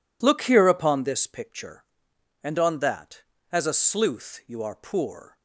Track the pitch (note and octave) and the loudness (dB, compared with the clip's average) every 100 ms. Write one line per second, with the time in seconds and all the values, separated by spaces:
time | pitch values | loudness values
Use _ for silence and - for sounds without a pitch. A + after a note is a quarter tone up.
0 | _ _ B3 D4 - B3 F#3 F3+ D#3 C#3 | _ _ 2 2 4 6 6 4 2 0
1 | C3 B2+ - - - - E2+ D#2 _ _ | -2 -4 -6 -10 -12 -14 -16 -18 _ _
2 | _ _ _ _ C#3+ D#3+ E3 D#3 C#3 F#2+ | _ _ _ _ -6 0 0 2 -2 -2
3 | D#2 - _ _ _ F3 D#3 C#3 - G3+ | -14 -20 _ _ _ -4 -2 -2 -2 0
4 | A3 A#2+ - - - A#2 G#2+ G2 - G3+ | -2 -2 -14 -20 -14 -8 -8 -10 -6 -4
5 | B2+ - - _ | -4 -8 -20 _